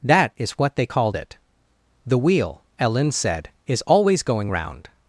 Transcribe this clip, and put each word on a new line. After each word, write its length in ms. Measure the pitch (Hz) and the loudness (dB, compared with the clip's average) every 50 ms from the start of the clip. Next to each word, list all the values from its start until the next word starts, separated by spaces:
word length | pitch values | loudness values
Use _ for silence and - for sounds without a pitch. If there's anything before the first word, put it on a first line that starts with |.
| - | 2
That 300 | 123 156 190 165 110 _ | 4 4 4 4 0 _
is 220 | - 117 - - | -6 -8 -6 -2
what 200 | - 139 139 _ | -2 -2 -2 _
they 100 | - 123 | -2 -4
called 320 | - - 131 117 110 98 | -2 0 0 0 0 -2
it.''' 220 | 78 - _ - _ _ _ _ _ _ _ _ _ _ _ _ _ _ | -4 -10 _ -18 _ _ _ _ _ _ _ _ _ _ _ _ _ _
The 120 | 123 127 123 | 0 0 2
wheel," 440 | 127 170 196 165 104 80 - - _ _ _ | 4 2 2 2 0 -2 -6 -14 _ _ _
Ellen 340 | - 127 113 113 123 143 151 | -2 -2 0 2 0 0 0
said,'' 380 | 135 - - 104 85 80 78 - _ _ _ | -2 -2 -2 -2 -2 -4 -6 -12 _ _ _
is 140 | - 131 113 - | -6 -6 -4 2
always 340 | - 160 202 208 196 190 165 | 2 4 4 4 4 2 0
going 300 | - - 120 107 101 101 | 0 -2 -2 -2 -2 -2
round. 400 | 95 85 80 78 - - - - _ _ _ | -4 -4 -4 -6 -12 -16 -20 -20 _ _ _